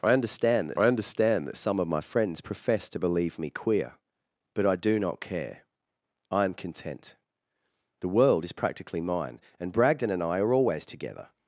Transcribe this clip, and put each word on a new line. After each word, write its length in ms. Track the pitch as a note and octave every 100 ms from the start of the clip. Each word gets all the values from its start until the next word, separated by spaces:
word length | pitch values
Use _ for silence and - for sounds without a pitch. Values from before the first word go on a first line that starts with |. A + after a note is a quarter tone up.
I 100 | G#2
understand 560 | C3 A#2 - A#2 A#2 D#2
that 100 | -
I 100 | A2
understand 600 | B2 - - A2 G2+ C#2+
that 100 | -
some 240 | G#2+ G2
of 80 | E2+
my 120 | D2+
friends 400 | - A#2+ G#2 D#2+
profess 480 | - G2+ - G#2+ -
to 100 | -
believe 360 | F2 F2 F2 -
me 140 | D2+
queer; 440 | - - G#2 B1 - _ _ _ _ _
but 100 | -
I 120 | G2 F#2
do 200 | G#2+ G#2+
not 200 | F#2 -
care. 460 | - F2+ B1 - _ _ _ _ _ _ _
I 140 | G2
am 100 | F#2+
content. 640 | F2 F2+ - E2 C#2 - _ _ _ _ _ _ _ _ _
The 100 | F#2
world 360 | G2+ C3+ F2+
is 80 | F2
practically 480 | - F#2+ - E2 F2
mine, 400 | F2 F2+ C#2 A#1+ _ _
and 140 | F2+
Bragdon 380 | G2 B2+ D3+ A#2
and 120 | F#2
I 160 | E2 F2+
are 140 | G#2+
always 320 | B2+ B2 D#2
together. 440 | - C#2 C2+ G1+ - _